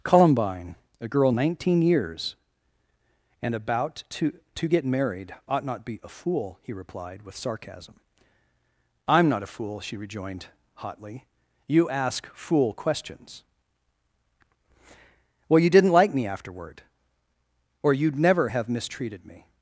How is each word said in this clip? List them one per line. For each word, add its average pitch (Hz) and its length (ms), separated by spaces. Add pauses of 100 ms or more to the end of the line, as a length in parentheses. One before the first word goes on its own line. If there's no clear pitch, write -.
"Columbine, 107 720 (220)
a 117 80
girl 135 240
nineteen 165 520
years 117 540 (1040)
and 120 120
about 120 540
to 156 240 (240)
to 165 120
get 160 180
married 120 480 (120)
ought 135 200
not 113 180
be 113 180
a 104 60
fool," 120 540
he 123 100
replied, 95 520
with 98 120
sarcasm. 104 600 (1120)
"I'm 165 180
not 107 160
a 95 60
fool," 104 320
she - 160
rejoined, 98 480 (300)
hotly. 104 500 (420)
"You 160 220
ask 131 380
fool 135 440
questions." - 720 (2000)
"Well, 160 100
you 170 100
didn't 185 220
like 175 220
me 127 120
afterward 90 580 (1000)
or 147 80
you'd 139 260
never 165 320
have 117 220
mistreated 113 560
me." - 220 (140)